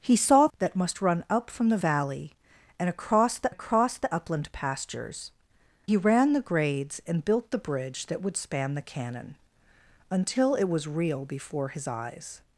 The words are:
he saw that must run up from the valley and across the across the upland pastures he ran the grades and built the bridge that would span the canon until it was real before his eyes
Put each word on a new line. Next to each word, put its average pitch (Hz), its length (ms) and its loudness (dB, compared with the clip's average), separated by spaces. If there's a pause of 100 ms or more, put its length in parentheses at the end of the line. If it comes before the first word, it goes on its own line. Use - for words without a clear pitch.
he 247 140 4
saw 277 320 6 (100)
that - 160 -2
must 180 260 -2
run 175 300 2
up 233 200 0
from 226 180 0
the 226 100 4
valley 147 640 -2 (420)
and 175 80 0
across 226 500 2
the - 160 -2
across - 480 0
the - 160 -2
upland 160 400 -4
pastures - 800 -8 (560)
he 208 100 2
ran 226 360 4
the 285 80 2
grades 147 640 -2
and 170 200 -2
built 226 260 0
the 254 80 -2
bridge 135 480 -6
that 165 160 -6
would 190 140 -4
span 139 380 -4
the 143 80 -6
canon 123 520 -10 (760)
until 254 460 2
it 196 140 2
was 160 180 -2
real 151 380 -2
before 139 440 -6
his 139 200 -8
eyes 117 520 -10 (160)